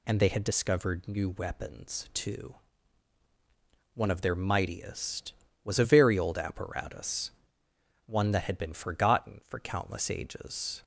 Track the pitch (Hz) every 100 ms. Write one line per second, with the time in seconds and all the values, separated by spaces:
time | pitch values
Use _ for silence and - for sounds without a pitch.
0 | - 107 98 - 107 - - 90 98 87
1 | 98 101 95 92 90 - - 62 - -
2 | - - 101 107 - - _ _ _ _
3 | _ _ _ _ _ _ _ _ _ -
4 | 107 90 95 87 95 101 90 87 - -
5 | - - - - _ _ 107 98 117 147
6 | 131 98 82 82 80 - - - - -
7 | - - - _ _ _ _ _ _ _
8 | - 110 104 101 - 92 80 78 - 90
9 | 104 117 - - _ - - 90 - 104
10 | - 90 - - - - - -